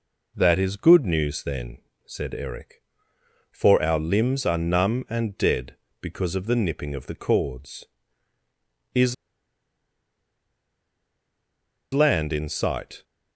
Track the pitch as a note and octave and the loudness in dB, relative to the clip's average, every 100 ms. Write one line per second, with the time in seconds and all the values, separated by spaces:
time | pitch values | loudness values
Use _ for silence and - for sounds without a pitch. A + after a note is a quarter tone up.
0 | _ _ _ G#2 F2+ F2 F#2+ G2 D#3+ F3 | _ _ _ 0 2 4 0 2 6 6
1 | A2 D#2+ D2 - - C2 A#1+ A#1+ _ _ | 6 0 0 -4 -6 -6 -8 -14 _ _
2 | _ - C#2+ B1 C2+ A#1 - - _ _ | _ -8 -8 -6 -8 -10 -14 -20 _ _
3 | _ _ _ _ _ _ G#2 G2+ D#2+ D#2+ | _ _ _ _ _ _ 4 4 4 0
4 | D#2+ G2+ A#2+ C3 - E2+ E2+ F2+ G2 A#2 | 0 0 0 0 -2 0 0 2 2 -2
5 | - A#2 A2+ G2 F#2 C2+ C2 - _ _ | -4 -4 -4 0 0 0 -4 -20 _ _
6 | E2+ - F2+ F#2 G2 A#2+ F#2 D#2 D2 C#2 | -10 -4 -4 -2 -2 0 0 -4 -6 -6
7 | - E2 - A2 D2+ B1+ - - - _ | -8 -10 0 0 0 -8 -14 -20 -20 _
8 | _ _ _ _ _ _ _ _ _ B2+ | _ _ _ _ _ _ _ _ _ 0
9 | B2+ B2 _ _ _ _ _ _ _ _ | 0 -2 _ _ _ _ _ _ _ _
10 | _ _ _ _ _ _ _ _ _ _ | _ _ _ _ _ _ _ _ _ _
11 | _ _ _ _ _ _ _ _ _ C#3 | _ _ _ _ _ _ _ _ _ 0
12 | D3+ F2 D#2 D2+ D#2 - F2+ B1+ - - | 2 2 0 -2 -4 -4 -4 -4 -8 -20
13 | _ _ _ | _ _ _